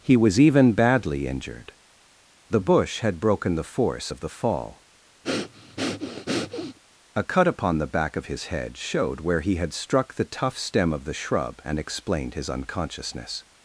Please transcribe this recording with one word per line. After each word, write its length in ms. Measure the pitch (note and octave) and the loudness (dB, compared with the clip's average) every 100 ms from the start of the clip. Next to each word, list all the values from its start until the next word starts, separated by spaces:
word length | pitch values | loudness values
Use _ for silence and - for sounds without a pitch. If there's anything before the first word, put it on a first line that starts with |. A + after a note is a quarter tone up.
He 160 | - B2 | 6 6
was 220 | A2 F#2 | 8 8
even 340 | D3+ C#3 B2+ | 8 8 6
badly 540 | G2+ A#2 B2+ E2+ C#2+ C2 | 6 4 4 0 -2 -2
injured. 460 | C2+ B1 A#1 A#1+ - _ _ _ _ _ _ _ | -4 -8 -14 -18 -20 _ _ _ _ _ _ _
The 100 | G#2+ | 0
bush 420 | G2+ F3 F2 - | 4 4 4 -2
had 200 | A2 E2+ | -2 0
broken 360 | A2 G2 G2 E2 | 0 2 0 -2
the 80 | |
force 480 | D#2+ - G#2+ A#1+ - | -2 0 0 0 -8
of 100 | C#2 | -8
the 100 | D#2+ | -8
fall. 540 | - A#2+ D#2+ G#1+ - _ _ _ _ - - - - - - C4+ - D4+ - - - - A#4 D#4+ - _ _ _ - | -4 -2 -2 -6 -14 _ _ _ _ -6 -4 -6 -16 -16 -6 -6 -4 -10 -10 -4 -4 -2 -8 -10 -14 _ _ _ -4
A 80 | |
cut 240 | - F#3 F3 | 0 2 2
upon 300 | - F#2+ D#2+ | 2 -2 0
the 80 | D2 | -2
back 300 | E2 D#2 - | -2 -2 -4
of 100 | D2+ | -6
his 200 | C#2+ - | -10 -6
head 300 | D#2 A#1+ A#1+ | -8 -8 -10
showed 440 | - E3 E2+ C2+ | -6 -2 -2 -2
where 200 | D#2 E2+ | 0 0
he 160 | E2 F2 | 0 -2
had 160 | E2+ | -2
struck 420 | - - C3+ C3 | -6 0 0 0
the 100 | - | -4
tough 340 | A2+ - C3 - | -6 -2 -4 -4
stem 340 | - A2+ E2+ | -2 0 2
of 120 | D2+ | 0
the 100 | C#2+ | -6
shrub 480 | C#2+ - G#2+ B1 - | -8 -4 -2 -2 -8
and 140 | - D2+ | -6 -4
explained 560 | - - - E2+ B1 | -4 -10 -4 -4 -4
his 160 | D2 C2 | -6 -6
unconsciousness. 960 | C2 C2+ F#2+ D#2+ - - B1+ A#1 - - _ | -6 -6 -6 -6 -8 -10 -12 -12 -14 -14 _